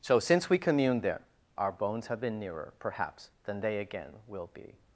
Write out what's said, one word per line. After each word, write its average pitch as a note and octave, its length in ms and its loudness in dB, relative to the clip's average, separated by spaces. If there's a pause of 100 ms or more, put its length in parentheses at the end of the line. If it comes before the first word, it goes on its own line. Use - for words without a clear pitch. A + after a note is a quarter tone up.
So, B2 180 6
since F3 300 4
we F3+ 80 6
communed C3+ 460 2
there, F#2 180 -2 (380)
our G2 120 0
bones G#2+ 360 -4
have A#2 120 -4
been A2 200 -4
Nearer, F2 400 -8
perhaps, - 500 -6 (160)
than G2+ 160 -4
they G#2+ 160 0
again G2 360 -8 (140)
will F#2+ 240 -10
be. - 300 -18 (140)